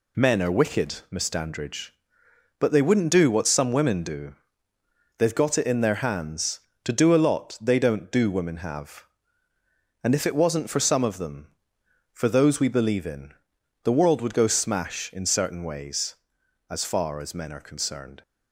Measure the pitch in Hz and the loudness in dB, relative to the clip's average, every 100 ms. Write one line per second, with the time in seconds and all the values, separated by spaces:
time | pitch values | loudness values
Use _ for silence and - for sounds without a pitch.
0 | _ - 131 107 90 95 156 - 80 - | _ 2 2 4 2 2 2 0 -4 -8
1 | _ 90 - 82 80 78 73 - - _ | _ -8 -6 -4 -6 -8 -10 -12 -16 _
2 | _ _ _ _ _ _ 143 147 139 214 | _ _ _ _ _ _ 2 4 4 4
3 | 165 180 147 107 - - 127 127 127 92 | 4 6 6 4 2 0 2 2 2 0
4 | 82 73 73 - _ _ _ _ _ _ | -4 -8 -10 -16 _ _ _ _ _ _
5 | _ _ 113 - 147 156 127 120 113 104 | _ _ 0 2 0 0 0 0 0 0
6 | 131 95 78 80 - - _ _ - 117 | -2 -4 -6 -6 -8 -8 _ _ -6 2
7 | 160 165 156 92 - - 113 127 127 107 | 4 4 4 0 -6 -6 0 2 2 0
8 | 92 123 110 95 85 82 85 73 73 - | 0 0 2 0 -4 -8 -8 -10 -12 -20
9 | _ _ _ _ _ _ _ _ _ _ | _ _ _ _ _ _ _ _ _ _
10 | 120 143 - 143 170 160 139 143 - 139 | 0 0 0 2 2 0 -2 -2 0 2
11 | 120 92 82 71 73 _ _ _ _ _ | 0 -2 -8 -10 -18 _ _ _ _ _
12 | _ - 120 127 147 143 131 127 110 101 | _ -4 0 4 4 2 0 2 0 -2
13 | 80 71 69 _ _ _ _ _ - 127 | -4 -12 -16 _ _ _ _ _ 0 2
14 | 175 143 117 120 110 - - 98 85 - | 4 2 -2 2 2 2 -2 -4 -4 -10
15 | - 92 92 - 90 87 85 71 71 - | -10 -6 -2 -2 -2 -6 -8 -8 -8 -8
16 | - - _ _ _ _ _ 85 - 101 | -8 -10 _ _ _ _ _ -8 -4 -2
17 | 80 73 73 87 78 73 - 76 - 71 | -2 -6 -10 -10 -10 -12 -14 -8 -8 -8
18 | 65 71 _ _ _ | -14 -20 _ _ _